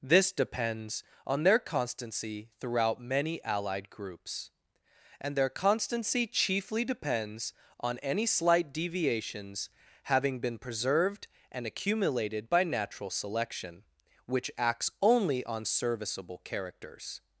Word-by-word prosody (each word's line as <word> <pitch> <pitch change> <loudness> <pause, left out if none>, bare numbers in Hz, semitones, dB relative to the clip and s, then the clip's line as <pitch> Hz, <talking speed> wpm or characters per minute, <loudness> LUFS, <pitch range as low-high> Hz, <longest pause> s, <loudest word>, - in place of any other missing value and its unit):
This 185 +8 +7
depends 110 -9 -2 0.2
on 140 +3 0
their 195 +6 +8
constancy 115 - -4
throughout 120 -3 +1
many 140 +6 -1
allied 100 -1 -2
groups; 95 -5 -8 0.7
and 145 +1 -4
their 135 -1 +3
constancy 225 - +2
chiefly 205 +1 +2
depends 115 - -2 0.3
on 120 0 -2
any 190 +11 0
slight 170 -7 +4
deviations 120 - -2 0.3
having 130 -1 +2
been 120 -1 -2
preserved 135 - +1 0.2
and 125 -2 -5
accumulated 115 - 0
by 175 +1 +6
natural 105 - -3
selection, 100 -3 -3 0.4
which 125 0 -1
acts 115 -1 +2
only 200 - +5
on 110 -1 -5
serviceable 105 -6 -1
characters. 90 -2 -8
125 Hz, 110 wpm, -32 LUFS, 110-170 Hz, 0.7 s, their